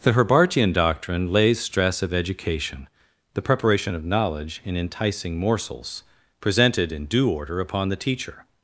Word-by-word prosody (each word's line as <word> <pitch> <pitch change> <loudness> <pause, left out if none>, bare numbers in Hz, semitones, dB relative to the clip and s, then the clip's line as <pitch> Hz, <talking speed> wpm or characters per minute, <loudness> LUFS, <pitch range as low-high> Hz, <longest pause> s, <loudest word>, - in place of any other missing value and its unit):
The 130 - +5
Herbartian 125 - +5
doctrine 85 +1 0
lays 110 +3 +5
stress 95 -5 0
of 95 -2 -3
education 85 -6 -4 0.5
the - - -2
preparation 105 -7 +2
of 80 -2 -7
knowledge 80 -5 -2
in 90 - -5
enticing 90 0 -4
morsels, 95 - -3 0.4
presented 115 -4 +3
in 75 -2 -8
due 125 - +2
order 75 +4 -5
upon 95 +1 -3
the 100 - -3
teacher. 130 +3 -5
95 Hz, 145 wpm, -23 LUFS, 85-110 Hz, 0.5 s, The